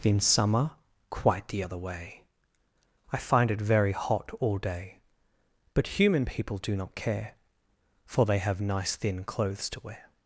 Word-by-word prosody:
In 105 -2 +4
Summer 110 +8 +5 0.4
quite 100 +2 +1
the 100 -2 -3
other 90 -1 -6
way, 90 -1 -10 0.9
I - - 0
find 120 -2 +3
it 105 0 -1
very 105 -2 +4
hot 95 - -2
all 105 -3 0
day, 95 +1 -7 0.7
But - - 0
Human 190 -10 +5
People 110 -4 -5
do 105 +2 -3
not 95 -2 -6
care, 110 -1 -4 0.7
For - - +2
they 100 -1 +3
have 100 0 -2
nice 95 -2 -1
thin 95 -4 -4
clothes 100 -2 -3
to - - -9
wear. - - -15
100 Hz, 160 wpm, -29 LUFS, 95-110 Hz, 0.9 s, Summer